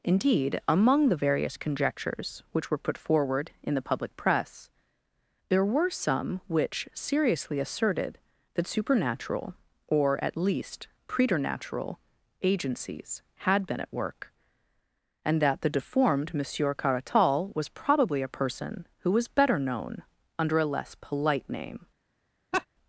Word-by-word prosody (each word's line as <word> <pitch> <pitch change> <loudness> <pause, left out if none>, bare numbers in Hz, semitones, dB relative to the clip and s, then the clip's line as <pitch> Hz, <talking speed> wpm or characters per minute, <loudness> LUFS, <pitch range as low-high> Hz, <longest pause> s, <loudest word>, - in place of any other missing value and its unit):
Indeed, 180 - +3
among 260 - +6
the - - +3
various 140 -2 +1
conjectures 140 -2 -3
which - - -2
were - - +1
put - - -3
forward 145 -1 +1
in 145 - -1
the 135 - 0
public - - -3
Press, - - 0 0.8
there 190 +1 +4
were 290 - +2
some 190 - -1
which 160 -4 0
seriously 240 - 0
asserted 200 +8 -1 0.4
that 170 0 0
supernatural, 275 - 0 0.3
or, 140 -2 +3
at - - -2
least, 190 +4 -2 0.2
preternatural, 195 - -1 0.4
agencies 185 -10 -2 0.2
had 195 +1 +2
been - - -3
at - - -8
work, - - -6 0.9
and 155 +1 +2
that 140 -2 +3
the 155 - +2
deformed 150 - +1
Monsieur 140 -1 -1
Caratal 140 - +2
was 155 -1 -3
probably 265 - +2
a 135 - -2
person 135 +6 -5
who 180 - +1
was 235 +4 +3
better 280 - +4
known 130 -4 -4 0.4
under 160 0 +2
a 160 - +4
less 145 -2 -4
polite 145 -1 -1
name. - - -8
160 Hz, 130 wpm, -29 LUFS, 140-205 Hz, 0.9 s, among